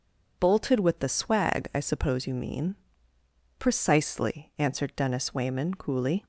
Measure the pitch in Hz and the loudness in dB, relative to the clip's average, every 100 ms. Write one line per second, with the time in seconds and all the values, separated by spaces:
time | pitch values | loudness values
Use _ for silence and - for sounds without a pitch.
0 | _ _ _ _ 180 214 - 247 175 - | _ _ _ _ 4 4 4 4 4 2
1 | 147 - - 220 175 - - 143 - 143 | -2 -4 0 2 2 -2 -2 -6 -2 -2
2 | 156 127 135 127 139 - 170 202 _ _ | 0 0 -2 -6 -4 -4 -4 -6 _ _
3 | _ _ _ _ _ _ 254 - - 151 | _ _ _ _ _ _ -2 0 4 4
4 | - - 113 147 - - 143 - 139 - | 2 -4 -4 -4 -14 -2 -2 -2 -6 -2
5 | 139 127 - 139 127 131 160 190 - 131 | -2 -2 -4 -4 -4 -2 -4 -4 -4 -2
6 | 127 185 | 0 0